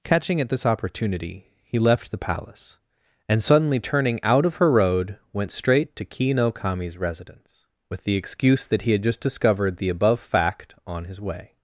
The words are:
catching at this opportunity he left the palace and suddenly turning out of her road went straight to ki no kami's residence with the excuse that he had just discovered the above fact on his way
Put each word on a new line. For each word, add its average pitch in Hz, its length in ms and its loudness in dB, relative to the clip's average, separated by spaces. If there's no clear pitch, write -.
catching 165 380 0
at 123 80 -2
this - 160 -4
opportunity 95 840 -2
he - 160 -4
left 117 320 2
the 104 60 -6
palace - 600 -8
and 110 120 2
suddenly 147 380 4
turning 127 440 -2
out 131 220 4
of 170 100 -2
her 170 160 4
road 95 460 2
went 101 200 -4
straight 135 440 0
to - 80 -10
ki 131 300 -2
no 120 180 2
kami's 90 460 -4
residence 85 680 -8
with - 140 -8
the 101 120 0
excuse 131 500 0
that 107 180 -2
he 117 80 0
had 101 120 2
just 113 180 -2
discovered 101 560 0
the 92 120 -2
above 104 300 0
fact - 540 -2
on 87 180 -8
his 92 160 -14
way 92 320 -10